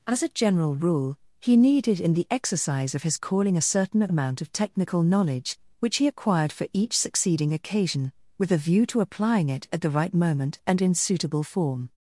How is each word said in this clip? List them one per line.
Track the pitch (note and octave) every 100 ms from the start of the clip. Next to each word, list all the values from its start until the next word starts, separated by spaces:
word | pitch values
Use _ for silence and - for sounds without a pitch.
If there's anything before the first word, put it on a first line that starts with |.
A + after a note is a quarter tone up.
| -
As | B3
a | E4
general | - G#3+ F3+ D#3
rule | C#3+ E3+ D#3 C3+ C#3+ - _
he | -
needed | A#3+ C4 C#4+ A#3 F3+
in | E3+
the | E3 -
exercise | B3+ - E3+ - C3+ C3+
of | C#3
his | D#3+ -
calling | - G3 G3+
a | F3
certain | - G3 F#3+ G#3+
amount | G3+ D#3+ C3 C3
of | D#3+
technical | - G#3 - F3+ F3
knowledge, | E3+ G3 F3 B2+ - - - _
which | A#3 -
he | C#4+
acquired | - A3 E3+ D3+
for | - -
each | F#3+ A3 -
succeeding | - - G3 D#3+ D3+
occasion, | D#3 - G#3+ F3 C#3 C3 - - -
with | F#3
a | E3+
view | D3+ F#3 A#3+
to | A#3+
applying | F#3 - A3 A3+ D3
it | C3 -
at | E3
the | E3
right | D3 E3+
moment | E3+ E3+ C#3 C3+ -
and | - F#3
in | F#3
suitable | E3+ - F3+ D3+ D3+
form. | D3+ G3 D#3 B2+ B2 _ _